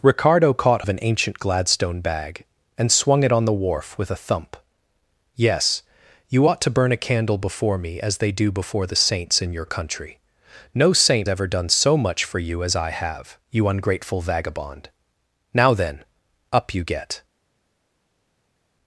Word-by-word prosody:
Ricardo 150 +3 +5
caught 120 -4 +2
of 100 - -8
an 95 - -2
ancient 110 -2 -1
Gladstone 90 -2 0
bag 80 -2 -6 0.3
and 115 0 0
swung 140 +2 +5
it 130 - +3
on 115 -1 +3
the 110 - +2
wharf 95 -3 -4
with - - -5
a - - -6
thump. - - -5 0.8
"Yes! - - +2 0.5
You 130 +4 +4
ought 175 +1 +2
to - - +2
burn 125 -2 +2
a 120 - -1
candle 110 -4 0
before 100 +1 -3
me 85 -1 -9
as 100 -2 -2
they 105 -2 -1
do 105 +1 -1
before 95 +1 -4
the - - -9
saints 95 -4 +3
in 90 -2 -5
your 80 -1 -8
country. - - -8 0.5
No 165 +8 +4
saint 110 - +5
ever 95 0 -2
done 90 -1 -4
so 140 - +6
much 130 -7 0
for 90 - -5
you 85 +1 -6
as 90 - 0
I 80 0 -3
have, - - -8
you 110 -3 0
ungrateful 95 -1 -3
vagabond. 85 -2 -7 0.6
Now - - +6
then! - - -4 0.5
Up - - 0
you 90 -2 -4
get!" - - -7
100 Hz, 170 wpm, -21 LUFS, 90-120 Hz, 0.8 s, so